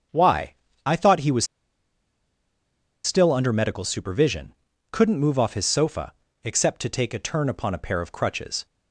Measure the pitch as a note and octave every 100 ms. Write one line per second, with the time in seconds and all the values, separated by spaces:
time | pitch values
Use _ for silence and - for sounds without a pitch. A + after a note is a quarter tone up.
0 | _ D3+ F3 D#2+ - _ _ _ - E3
1 | G3+ F3 C#3+ A#2+ - _ _ _ _ _
2 | _ _ _ _ _ _ _ _ _ _
3 | - F#3+ E3+ C3 B2+ A2 G#2 G2+ F#2 -
4 | F#2+ F#2 D3+ - C2+ _ _ _ _ -
5 | A3 E3 D3 C3+ A2 G#2 - - D3+ -
6 | C#2 _ _ _ A2+ - E3 - A#2+ -
7 | A#2+ A2 - D#3+ C#3+ - G#2+ F2+ - F#2
8 | E2+ - A2 - - - - _ _